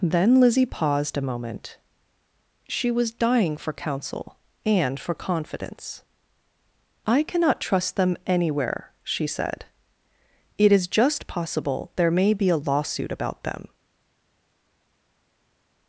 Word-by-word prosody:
Then 185 Hz, +8 st, +5 dB
Lizzie 255 Hz, +1 st, +6 dB
paused 145 Hz, -, -1 dB
a -, -, -1 dB
moment. 120 Hz, -4 st, -6 dB, 0.9 s
She 245 Hz, -, -1 dB
was 240 Hz, -1 st, +1 dB
dying 230 Hz, -9 st, +1 dB
for 155 Hz, -, -6 dB
counsel 140 Hz, -1 st, -6 dB, 0.3 s
and 170 Hz, -11 st, +2 dB
for 170 Hz, -, -3 dB
confidence. 165 Hz, -2 st, -6 dB, 1.0 s
"I 250 Hz, +7 st, +4 dB
cannot 335 Hz, 0 st, +1 dB
trust 185 Hz, -2 st, 0 dB
them 185 Hz, -2 st, +2 dB
anywhere," 160 Hz, -8 st, -1 dB
she -, -, -2 dB
said. -, -, -4 dB, 0.9 s
"It 210 Hz, 0 st, +6 dB
is 195 Hz, -3 st, +5 dB
just 265 Hz, +10 st, +2 dB
possible 155 Hz, -6 st, -4 dB
there 170 Hz, -2 st, +3 dB
may 190 Hz, +5 st, +4 dB
be 195 Hz, -3 st, +1 dB
a 170 Hz, -, +4 dB
lawsuit 145 Hz, 0 st, -2 dB
about -, -, -5 dB
them." -, -, -7 dB
180 Hz, 115 wpm, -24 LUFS, 150-225 Hz, 1.0 s, Lizzie